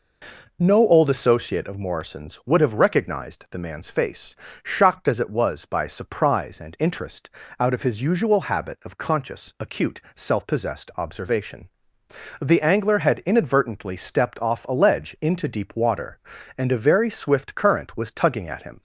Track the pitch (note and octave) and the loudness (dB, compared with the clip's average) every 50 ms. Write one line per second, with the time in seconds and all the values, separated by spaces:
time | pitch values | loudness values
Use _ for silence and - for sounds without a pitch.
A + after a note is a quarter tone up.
0 | _ _ _ _ - - - - - _ _ - F3 F3+ G3+ A3 A#3 - E3+ D#3+ | _ _ _ _ -20 -20 -20 -20 -20 _ _ 0 4 4 6 6 6 8 8 8
1 | D#3+ C#3 C3 - - B2 A#2+ A#2 - - - F2 - - G2+ G2 G2 F#2 F2 D#2+ | 8 6 2 2 4 4 4 4 2 -2 -4 -4 -4 -6 -8 -6 -4 -4 -4 -4
2 | D#2 - - D2+ D2+ D#2 - - _ A#2+ D3 F3 D#3 B2 G#2+ G#2+ E3+ G#3 - C#3 | -4 -8 -12 -12 -12 -14 -16 -16 _ 2 4 4 4 2 4 2 2 4 4 0
3 | G2 F2+ D#2+ C2+ B1+ - - _ - _ - F#2 F2 E2 D#2 D2+ - - - D#3 | -2 0 -8 -8 -8 -12 -16 _ -20 _ -10 -10 -8 -8 -10 -12 -12 -6 -4 -2
4 | B2+ D#2 - - - - - _ - - - - _ - - - G3+ F#3 - - | -2 -2 -6 -12 -14 -16 -16 _ -20 -20 -20 -16 _ -8 0 2 2 2 2 2
5 | _ D3 A#2 A2 B2 - G#2+ A2+ A#2 F#2+ D#2 - - _ F#2+ E2 D2+ D2+ - - | _ -2 0 0 -4 -4 0 0 0 0 -2 -6 -10 _ -4 -4 -4 -4 -8 -12
6 | G2 _ - - D#3+ C#3+ B2+ G2 D2+ A#1 - - D#2+ D#2 E2+ _ D3+ F3 E3+ - | -12 _ -4 0 0 2 2 0 -2 -6 -14 -16 -16 -16 -4 _ -2 -2 -2 -4
7 | E2+ - - - _ - _ - - - - _ B2 B2+ B2+ A#2+ - B2+ A2 G#2+ | -10 -12 -12 -18 _ -20 _ -20 -20 -20 -4 _ 0 0 0 0 -2 -4 -2 0
8 | B2+ D3+ F3+ E3+ G#3+ G#3+ G#3 G3 C#3 - A2 E2 - - D2 _ _ G2 - - | -2 0 0 0 2 2 2 2 2 0 -4 -4 -4 -6 -12 _ _ -16 -12 -8
9 | - - D#3+ D3+ C3 - - - - - _ _ G#2+ - - - D#3 A#2+ - - | -2 0 0 -2 -2 -6 -14 -14 -14 -18 _ _ -12 -10 -4 -2 -2 -2 -2 -8
10 | _ - _ - - - A#2+ G#2 - - - B2+ - E2 C#2 - - - - - | _ -20 _ -10 -2 0 0 0 0 -2 -4 -4 -2 -6 -8 -8 -14 -12 -8 -8
11 | F2 E2 - - F#2+ F2+ A#2+ G#2+ G2+ - - A#1 - - _ _ _ _ _ _ | -8 -8 -8 -10 -4 -2 -2 -2 -2 -8 -16 -16 -20 -20 _ _ _ _ _ _
12 | _ _ - - - - - - D3 C3 E3+ D3+ D3+ D#3 F#3 G#3+ G3 G#3 G#3 G3+ | _ _ -20 -18 -18 -16 -10 -8 2 2 2 4 4 4 2 4 4 2 0 2
13 | C#3 D3+ B2 - - E3+ G#3+ A#3+ F3 B2+ C#3 C#3 - A#2+ G#2 - - G2 F#2+ F#2 | 4 2 2 2 0 2 2 2 2 4 2 2 2 0 -6 -8 -6 -8 -6 -6
14 | - - _ C#3+ B2 A#2 - - A#2 A2+ A#2 - - - C3 C3 F#3 G#3 A#2 D#2 | -8 -2 _ 0 0 0 -2 -4 -2 -2 -2 -2 -2 -4 0 4 4 4 4 2
15 | - - - _ - D#3 F3+ F3 - B2+ G#2 G#2+ F#2+ _ - A2+ A2+ A#2 G2+ E2 | -4 -10 -10 _ -2 -2 -2 -2 -4 -6 -4 -6 -8 _ -2 0 0 0 0 -2
16 | C#2 - - _ _ - - - - - - - C3 B2 C3 A2+ G#2+ C#3+ E3+ G3+ | -6 -12 -14 _ _ -20 -20 -20 -20 -16 -6 -4 0 0 0 4 4 4 4 4
17 | A#3 A3+ - - - C#3+ C#3+ C3 - - - - - G3+ E3 F2+ D#2 - - - | 2 0 -4 -6 0 2 2 2 0 -6 -8 2 2 2 2 2 -4 -8 -6 -6
18 | A#2 - _ - - D#3+ B2 A2+ F2+ D#2+ C#2 - - - A2+ - | -6 -6 _ 0 0 0 0 -2 -8 -8 -10 -10 -12 -16 -16 -16